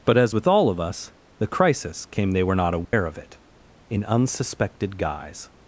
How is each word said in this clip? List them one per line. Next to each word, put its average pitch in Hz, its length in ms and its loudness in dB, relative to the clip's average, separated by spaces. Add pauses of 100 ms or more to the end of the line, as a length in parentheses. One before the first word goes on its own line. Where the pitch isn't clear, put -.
But 117 120 6
as 117 180 4
with 110 140 0
all 185 220 4
of 87 100 -2
us 85 340 -8 (260)
the 107 80 -2
crisis - 580 0
came 98 260 -2
they 92 120 2
were 92 120 2
not 87 180 2
aware 87 320 -2
of 78 120 -8
it, - 220 -20 (500)
in 104 160 -2
unsuspected 107 920 -2
guise. 76 520 -8 (180)